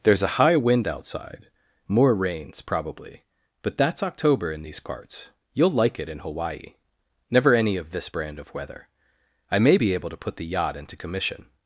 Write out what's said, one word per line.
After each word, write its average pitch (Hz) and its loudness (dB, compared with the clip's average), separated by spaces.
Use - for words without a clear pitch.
"There's 101 6
a - -2
high 160 6
wind 120 2
outside. - -10
More 117 4
rains, 90 -4
probably. - -8
But - -4
that's 151 0
October 139 0
in 78 -10
these 78 -12
parts. - -12
You'll 165 2
like 117 0
it 76 -8
in 76 -10
Hawaii. 82 -8
Never 127 6
any 110 2
of 80 -8
this 87 -6
brand 76 -6
of - -16
weather. 71 -12
I 101 2
may 139 6
be 107 2
able 87 -4
to 78 -10
put - -8
the 87 -6
yacht 82 -2
into 73 -14
commission." - -6